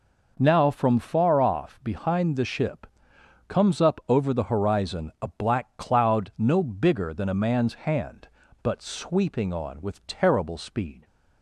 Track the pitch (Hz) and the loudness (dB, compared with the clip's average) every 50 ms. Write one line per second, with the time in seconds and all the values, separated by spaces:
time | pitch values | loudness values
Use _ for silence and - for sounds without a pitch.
0 | _ _ _ _ _ _ _ - 131 147 165 170 147 143 131 - - 127 120 117 | _ _ _ _ _ _ _ 2 2 4 4 4 4 2 2 2 2 2 2 2
1 | - - - 160 175 175 156 139 131 113 87 73 73 - - - - 113 104 - | 0 -2 -2 0 2 2 4 4 2 2 0 -2 -6 -12 -20 -10 -8 -8 -8 -4
2 | - 160 170 180 180 170 143 131 123 - - - 127 90 - _ - - _ _ | -2 -2 -2 0 0 -2 0 -2 -4 -4 -2 -4 -4 -4 -4 _ -20 -20 _ _
3 | _ _ _ _ - _ _ _ _ _ - 185 202 202 160 - 165 156 - - | _ _ _ _ -20 _ _ _ _ _ 0 2 2 2 2 4 2 2 2 0
4 | _ - 123 143 139 139 131 123 113 - 120 104 101 104 107 104 98 85 82 85 | _ 0 2 2 2 0 -2 -2 -2 0 0 0 2 2 2 0 -2 -2 -6 -8
5 | 78 78 _ _ - 85 _ _ 104 113 120 127 - _ _ - - - 127 120 | -8 -10 _ _ -12 -12 _ _ -2 0 0 -2 -2 _ _ -18 -4 0 2 4
6 | 117 113 110 110 98 - _ - 110 120 156 190 185 127 98 98 110 180 165 101 | 4 4 2 0 -2 -6 _ 0 2 2 2 2 0 -2 -4 0 0 2 2 0
7 | 87 80 76 76 98 95 95 98 107 113 123 123 120 117 - - - 156 156 135 | -4 -6 -4 -4 -4 -2 -2 0 0 0 0 0 0 -2 -2 -4 -4 -4 -2 -2
8 | 82 - - - - - _ _ _ _ - _ _ 120 98 _ - - - - | -4 -8 -14 -20 -20 -20 _ _ _ _ -20 _ _ -4 -4 _ -8 -14 -14 -12
9 | - - 170 190 202 160 - - 104 92 87 82 78 67 67 73 82 101 - - | -8 -2 0 0 0 0 -2 -4 -4 -2 -4 -6 -6 -8 -10 -10 -10 -10 -10 -10
10 | _ - - - - 185 143 101 82 80 82 80 - - _ 117 95 76 67 - | _ -18 -4 2 2 4 4 2 0 -2 -8 -10 -12 -8 _ -6 -6 -6 -10 -18
11 | _ _ _ _ _ _ _ _ | _ _ _ _ _ _ _ _